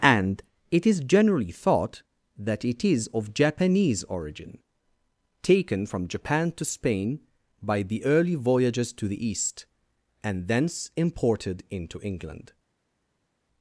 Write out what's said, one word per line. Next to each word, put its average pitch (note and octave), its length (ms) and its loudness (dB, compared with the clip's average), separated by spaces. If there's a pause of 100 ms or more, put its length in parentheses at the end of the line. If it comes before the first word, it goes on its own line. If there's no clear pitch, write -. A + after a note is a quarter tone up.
and G2 400 4 (300)
it F3 140 2
is C3 160 4
generally D#3+ 500 4
thought A2 500 0 (360)
that G#2+ 280 -2
it A#2+ 180 -2
is C3+ 300 2
of G#2+ 200 -4
Japanese E3+ 720 2
origin, D#2+ 520 -10 (840)
taken F3 420 4
from F#2 220 -4
Japan D#3+ 460 -2
to - 120 -8
Spain A2+ 540 -2 (420)
by G#2 220 0
the G2+ 200 -4
early E3+ 320 2
voyagers B2 580 2
to - 140 -6
the G2+ 180 -4
East, - 420 -4 (560)
and F#2 240 -4
thence B2+ 480 -2
imported A#2+ 760 0
into F2 320 -10
England. E2 520 -10 (1080)